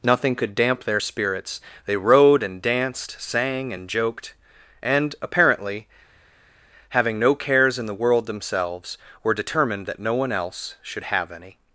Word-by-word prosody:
Nothing 125 +1 +2
could 105 -4 -4
damp 125 +3 +1
their 105 0 0
spirits: 100 -3 -4 0.3
they 100 - -1
rode 140 +8 +7
and 95 -1 -6
danced, 125 +4 -2
sang 130 +1 -2
and 90 0 -12
joked, 115 +2 -3 0.5
and, 145 +4 +1
apparently, 105 - +2 1.0
having 115 -3 +1
no 125 +4 +4
cares 130 -2 +3
in 120 - -6
the 105 - -6
world 120 +1 +1
themselves, 90 -4 -5 0.2
were - - +1
determined 100 -2 -2
that - - -8
no 110 +2 -2
one 130 0 -1
else 90 -2 -5
should - - -9
have - - -2
any. 90 +3 -17
115 Hz, 155 wpm, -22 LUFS, 100-130 Hz, 1.0 s, rode